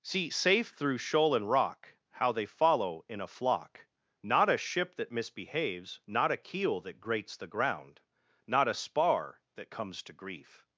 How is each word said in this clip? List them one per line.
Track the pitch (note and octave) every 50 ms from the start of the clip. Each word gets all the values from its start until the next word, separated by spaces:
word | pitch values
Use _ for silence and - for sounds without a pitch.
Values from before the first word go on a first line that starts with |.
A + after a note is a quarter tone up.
| _
See, | - - F#3+ F3 D3
safe | - - - F3+ F#3+ A#3 A#3 -
through | - - D3 C#3 C3
shoal | A#2 - - - D3+ D#3 D#3 C3+
and | A2+ G2+ G#2
rock, | B2 C3+ A2+ E2+ - _ - - _ _ _ _
How | _ - B2+ B2+
they | A2+ A2+ G#2
follow | - - _ D#3 E3 D#3 B2 G2+ F2+ E2 D#2+ - -
in | A2+ G2+
a | F#2+
flock, | - - - B2 B2+ A#2 F2 - - _ - - _ _ _ _ _ _ _ -
Not | G#2+ A#2+ D3+ G3+ G#3
a | D3+
ship | - - - - F3 F3+ F3+ _
that | - A2+ -
misbehaves, | A#2+ A#2 A2+ - _ G#2 F#2 - - D#3+ E3 A2+ F2+ F2+ F#2 G2 - - _
not | - G#2 A#2 C#3 D#3+
a | C#3+
keel | - _ - - F#3+ G3 D#3+ G#2+ F#2
that | - A#2+ G2+ _
grates | - A2 A2+ A2 G2+ - -
the | - G#2
ground, | E2+ E2 G#2 B2+ C#3 G2+ D2+ C#2 C#2 C#2+ - _ _ _ _ _ _ _ _ _
Not | - A#2+ C#3 C#3
a | A#2+ G#2
spar | - - - _ D3 E3 F3 C3+ F2+ D2+ C#2 - _ _ _ _
that | - E2+ _
comes | - - A2 F#2+ F2 - -
to | - D#2+
grief! | - F#2+ F#2+ F#2 D2 C#2 _ - - _ _ _